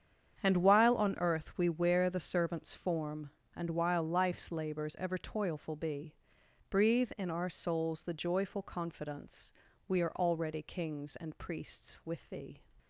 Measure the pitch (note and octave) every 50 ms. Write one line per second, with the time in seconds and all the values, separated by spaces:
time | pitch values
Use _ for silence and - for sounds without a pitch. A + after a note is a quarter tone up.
0 | _ _ _ _ _ _ _ - - G3 F#3+ F3+ F3 F#3+ G3+ G#3+ A3+ A#3+ A#3+ -
1 | G#3+ G3 - - F3 E3+ E3 D#3+ - - - - F3 F3 D#3+ D#3+ F3 F3 F3 F3+
2 | F3+ F#3 F3 F3+ - - - F3+ E3+ E3+ F3 E3 - - - - - F#3 E3+ D#3+
3 | D#3 D3+ D3+ D3+ D3+ C#3+ _ _ _ _ - E3 E3+ E3 D#3+ E3+ E3+ F3 F3+ E3+
4 | D#3+ D#3+ E3+ F3+ F#3 F#3 F3 - - - E3+ D#3+ D#3 D#3 D3+ D#3 D3+ D3+ - -
5 | F#3 F3 F#3 F3+ - - - G#3+ G#3 F3+ D#3 D3+ - - D#3 D3+ E3+ D#3+ D3 C#3+
6 | D3+ D3+ - _ _ _ _ _ _ _ _ _ - _ - G3 G#3 A3 A#3 B3
7 | B3+ - - - F#3+ F3+ D#3+ E3+ F3+ F3+ - - - F3 E3 E3 D#3+ E3 D#3+ D#3+
8 | - - E3+ D3+ - F3 F3 F#3+ G3 - - G3+ - - - F3 E3+ E3+ - -
9 | D3+ D3 D3 - - - - - - - _ - - - _ _ _ - F#3 F3+
10 | E3+ E3 - - F3+ F3 E3+ D#3+ E3 D#3 D#3 D#3 - - - F#3+ E3+ D#3+ D3+ D3
11 | C#3+ D3 - - E3 D#3 - _ - - E3 D#3+ - - - - - - - -
12 | _ E3+ E3+ - - - G3 E3+ C#3 - C#3+ - - - - - _